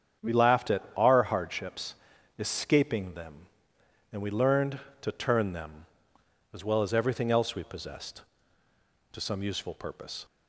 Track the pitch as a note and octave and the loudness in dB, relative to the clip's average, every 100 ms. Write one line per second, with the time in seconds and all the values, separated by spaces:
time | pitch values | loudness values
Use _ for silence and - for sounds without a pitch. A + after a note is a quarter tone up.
0 | _ _ A2 A#2 A#2+ B2 - G2 - - | _ _ 0 6 6 6 2 -2 -2 2
1 | A#2 C3 G#2 G#2 F2 - F#2 - - - | 6 6 4 -2 -4 -8 -10 -10 -14 -14
2 | _ _ _ - G#2+ - - D3 C#3+ A2 | _ _ _ -8 -6 -6 2 4 4 -2
3 | F2+ E2 E2 D2 F2+ _ _ _ _ _ | -6 -10 -14 -16 -20 _ _ _ _ _
4 | _ G#2+ G#2 G#2 C3 C#3 C#3 C#3 - _ | _ -8 -4 0 2 2 0 -6 -14 _
5 | - - - A#2 G2+ E2+ D#2 D#2 D#2+ _ | -8 -6 2 2 2 -4 -10 -14 -20 _
6 | _ _ _ _ _ F#2+ G2+ A2 G2 A2+ | _ _ _ _ _ -10 0 0 4 2
7 | A#2+ A#2 A#2 A#2 A#2 - D#2+ D#2 D2+ C#2 | 2 0 2 2 2 -6 -10 -12 -12 -12
8 | - - _ _ _ _ _ _ _ _ | -14 -16 _ _ _ _ _ _ _ _
9 | _ - - G2 G2+ F#2 - D#2 D#2+ - | _ -12 -6 -4 -4 -6 -8 -10 -12 -12
10 | - - - _ | -14 -14 -16 _